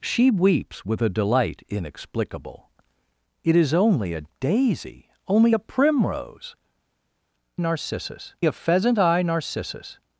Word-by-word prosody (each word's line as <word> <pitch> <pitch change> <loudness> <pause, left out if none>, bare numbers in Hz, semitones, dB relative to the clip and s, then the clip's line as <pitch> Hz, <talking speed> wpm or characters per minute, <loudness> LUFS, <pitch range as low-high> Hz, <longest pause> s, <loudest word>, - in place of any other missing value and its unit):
She 250 +2 +3
weeps 195 -2 +1
with 110 +3 -3
a 110 - +2
delight 110 +6 0
inexplicable. 90 -9 -8 0.7
It 165 0 +3
is 160 -4 +4
only 165 - +2
a 80 - -7 0.2
daisy! 215 - -1 0.2
only 225 +4 +5
a 225 - +4
primrose! 290 - -1 1.0
narcissus 165 -3 -5
a - - +4
pheasant 195 +8 +1
eye 175 -2 +4
narcissus! 165 -3 -5
175 Hz, 110 wpm, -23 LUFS, -, 1.0 s, only